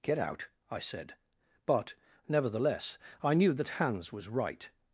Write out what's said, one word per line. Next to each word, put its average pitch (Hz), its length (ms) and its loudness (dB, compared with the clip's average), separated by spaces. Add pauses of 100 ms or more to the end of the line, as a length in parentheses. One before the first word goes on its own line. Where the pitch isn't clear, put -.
"Get 151 140 2
out," 80 320 -4 (220)
I 110 80 -6
said, - 380 -10 (500)
but, 123 280 2 (320)
nevertheless, 123 720 0 (260)
I 147 120 2
knew 180 180 6
that 139 280 -4
Hans 117 340 0
was 101 160 -10
right. 110 400 -4 (240)